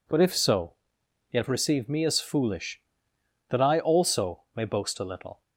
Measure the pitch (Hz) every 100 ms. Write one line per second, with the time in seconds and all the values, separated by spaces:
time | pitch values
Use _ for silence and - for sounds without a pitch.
0 | _ 156 180 - - 101 85 _ _ _
1 | _ _ _ 123 113 123 - 143 117 151
2 | 160 - - 151 120 90 - - _ _
3 | _ _ _ _ _ 123 135 160 156 165
4 | 175 - 92 85 _ - 110 104 98 -
5 | 92 92 92 92 _